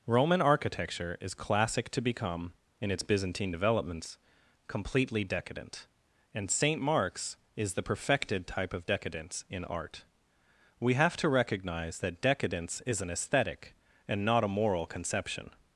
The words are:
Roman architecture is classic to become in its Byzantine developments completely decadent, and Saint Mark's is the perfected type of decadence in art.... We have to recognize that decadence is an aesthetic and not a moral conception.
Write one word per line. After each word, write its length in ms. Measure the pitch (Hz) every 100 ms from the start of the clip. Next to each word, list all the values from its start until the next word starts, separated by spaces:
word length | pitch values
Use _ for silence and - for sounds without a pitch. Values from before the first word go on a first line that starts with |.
| -
Roman 340 | 120 151 180
architecture 720 | 143 147 - - 87 - 87 -
is 140 | 95
classic 540 | - - 104 110 - -
to 100 | -
become 520 | 123 117 101 85 87 - _ _
in 100 | 104
its 140 | 92
Byzantine 480 | - 101 95 87 98
developments 680 | 85 104 110 82 82 - - _ _ _ _ -
completely 560 | - 92 135 131 110
decadent, 640 | 95 92 - - - - - _ _ _ _
and 160 | 113 101
Saint 320 | - 151 156
Mark's 540 | 135 156 92 - - - _ -
is 160 | 104
the 100 | -
perfected 640 | - 107 - 139 - 95 90
type 260 | - 92
of 140 | 92
decadence 580 | - 98 90 82 78 - -
in 160 | 95
art.... 380 | 90 85 76 - - _ _ _ _ _ _ _
We 140 | 120
have 240 | 127 165 -
to 120 | 165
recognize 680 | 131 117 107 95 85 82 -
that 220 | 92 87
decadence 600 | 131 139 92 87 82 -
is 160 | - 104
an 80 | 90
aesthetic 640 | 87 - 139 98 - - _ _ _ -
and 160 | 104
not 200 | 104 117
a 40 | 104
moral 380 | 98 110 90
conception. 640 | 82 87 85 104 - - - - _